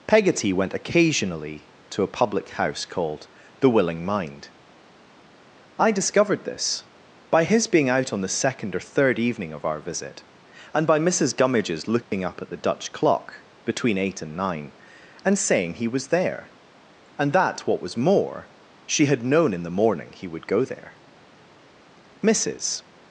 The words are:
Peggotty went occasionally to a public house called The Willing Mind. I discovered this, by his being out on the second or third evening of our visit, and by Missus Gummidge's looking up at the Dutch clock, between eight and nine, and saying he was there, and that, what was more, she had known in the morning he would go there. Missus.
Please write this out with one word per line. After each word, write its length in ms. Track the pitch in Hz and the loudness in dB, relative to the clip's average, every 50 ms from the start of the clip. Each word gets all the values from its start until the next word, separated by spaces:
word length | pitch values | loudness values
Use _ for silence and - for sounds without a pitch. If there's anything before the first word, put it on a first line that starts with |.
| _ | _
Peggotty 440 | - 214 226 202 185 147 - - 101 | 6 4 6 6 4 0 0 0 0
went 220 | 92 90 95 90 - | 2 2 0 -2 -4
occasionally 1000 | 95 - - - 170 170 160 143 - 110 92 85 78 76 76 76 73 - - - - - - | -8 -8 0 4 4 4 4 2 0 -2 -2 -4 -6 -8 -10 -12 -14 -16 -20 -20 -20 -20 -8
to 140 | - - 98 | -2 0 0
a 140 | 92 - | 0 2
public 320 | - 123 110 98 107 - - | 0 0 0 0 -4 -4 -4
house 360 | - - 95 80 73 - - | -4 -2 -2 -2 -2 -6 -10
called 420 | - - 95 85 78 76 73 - - - - - - - - | -8 -6 -4 -4 -4 -6 -8 -12 -20 -20 -20 -20 -20 -4 2
The 80 | - 131 | 2 4
Willing 360 | 113 107 92 85 85 82 85 | 6 4 2 2 -2 -4 -4
Mind. 440 | 95 104 101 87 73 71 71 - - - - - - - - - - - - - - - - - - - - - - - - - - - - | -2 -2 -2 -4 -6 -12 -16 -20 -20 -20 -20 -20 -20 -20 -20 -20 -20 -20 -20 -20 -20 -20 -20 -20 -20 -20 -20 -20 -20 -20 -20 -20 -18 -2 2
I 120 | 170 226 | 2 2
discovered 520 | 214 196 - - - 196 208 202 175 - - | 2 2 -2 2 2 2 4 4 0 -4 -4
this, 420 | - - - - - - - - _ _ - - - - - - - | -8 -6 -4 -4 -4 -4 -6 -10 _ _ -20 -20 -20 -20 -20 -4 2
by 160 | - 160 165 | 2 2 4
his 220 | 151 208 233 220 | 4 2 2 2
being 220 | - - 165 143 127 | 4 4 4 4 4
out 220 | 127 131 131 - | 2 0 0 0
on 100 | 110 101 | -2 -4
the 60 | 95 | -4
second 480 | 95 - - - 135 123 - - 101 87 | -4 -2 0 0 -2 -2 -2 -8 -6 -6
or 40 | 87 | -6
third 400 | - - - 147 139 131 117 110 | -8 -4 0 2 2 2 2 2
evening 340 | 117 120 113 - 92 80 78 | 0 -2 -2 -2 -8 -8 -8
of 100 | 76 - | -6 -4
our 160 | 82 76 78 | -4 -4 -4
visit, 440 | 69 87 80 - 76 67 - - - - - - - - - - - - - | -8 -8 -8 -8 -10 -12 -14 -16 -20 -20 -20 -20 -20 -20 -20 -20 -20 -4 -2
and 120 | 151 160 | 0 2
by 140 | 151 156 151 | 4 2 4
Missus 340 | 160 180 180 - 180 127 - | 4 2 2 2 0 0 2
Gummidge's 540 | - 127 131 127 113 92 - 85 80 - | 2 2 4 4 2 0 0 -6 -6 -2
looking 380 | 101 113 117 - - 110 95 92 | -2 -2 -2 -2 -2 -4 -4 -4
up 160 | 87 85 - | -4 -6 -8
at 80 | - - | -12 -12
the 80 | 87 | -12
Dutch 340 | 76 - 98 78 - - - | -4 -2 -2 -2 -2 -8 -12
clock, 540 | - - - 147 - - - - - - - - - - - | -6 0 2 2 2 2 -2 -10 -18 -20 -20 -20 -20 -8 -6
between 340 | - 110 - - 120 101 | -6 -4 0 0 0 0
eight 240 | 95 98 98 87 - | 2 0 -2 -4 -6
and 140 | 82 78 76 | -12 -10 -6
nine, 380 | 87 98 95 87 78 73 69 - - - - - - - - - - - | -4 -4 -4 -4 -6 -8 -12 -16 -20 -20 -20 -20 -20 -20 -20 -20 -4 0
and 140 | 190 202 | 0 0
saying 380 | 190 - - 185 117 90 85 82 | 0 2 0 0 0 0 -2 -4
he 120 | - 117 | -4 -4
was 220 | 117 117 135 131 - | -2 -2 -4 -2 0
there, 440 | 160 175 180 110 65 - - - - - - - - - - - - - - - - | 0 0 0 -2 -4 -6 -12 -18 -20 -20 -20 -20 -20 -20 -20 -20 -20 -20 -20 -16 -4
and 140 | - 143 143 | -2 -2 2
that, 300 | 143 185 175 127 - - | 4 2 2 2 -2 -4
what 200 | - - 101 - | -2 -2 -2 -2
was 140 | - 90 - | -2 -8 -4
more, 560 | 117 131 170 202 160 85 65 69 73 87 - - - - - - - - | 0 2 4 4 4 2 0 -8 -12 -14 -16 -20 -20 -20 -20 -20 -20 -10
she 200 | - - - 151 | -6 0 2 4
had 180 | 135 147 120 113 | 2 2 0 2
known 300 | 127 143 165 170 131 92 | 2 2 4 4 2 0
in 100 | 85 85 | -2 -4
the 60 | 85 | -4
morning 420 | 87 98 110 113 98 76 60 60 - | 0 2 2 2 2 0 -6 -14 -16
he 140 | - - | -14 -12
would 200 | 90 80 82 - | -10 -10 -12 -4
go 180 | - 95 107 131 | 0 0 0 0
there. 340 | - - - - - - - - - - - - - - - - - - - - - - - - - - - _ - - - | -2 -6 -14 -14 -20 -20 -20 -20 -20 -20 -20 -20 -20 -20 -20 -20 -20 -20 -20 -20 -20 -20 -20 -20 -20 -20 -20 _ -20 -10 0
Missus. 600 | - 214 220 - - - 65 - - - - - - - - - - - | 2 2 2 2 0 -4 -6 -6 -6 -8 -8 -8 -12 -18 -20 -20 -20 -20